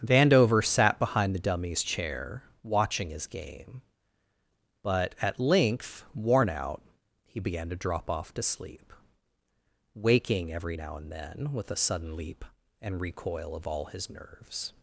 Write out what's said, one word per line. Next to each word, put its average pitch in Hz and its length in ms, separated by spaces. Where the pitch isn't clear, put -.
Vandover 127 600
sat - 320
behind 101 380
the 90 40
Dummy's 87 440
chair, 76 600
watching 107 480
his 78 160
game, - 560
but 92 400
at - 180
length, 127 680
worn 113 340
out, 71 320
he - 120
began 85 300
to 90 60
drop 87 340
off 80 240
to - 80
sleep, - 520
waking 104 580
every 85 240
now 78 240
and 80 140
then 80 420
with 117 160
a 95 80
sudden 82 380
leap 85 300
and 95 200
recoil 82 560
of 80 100
all 76 200
his - 220
nerves. - 720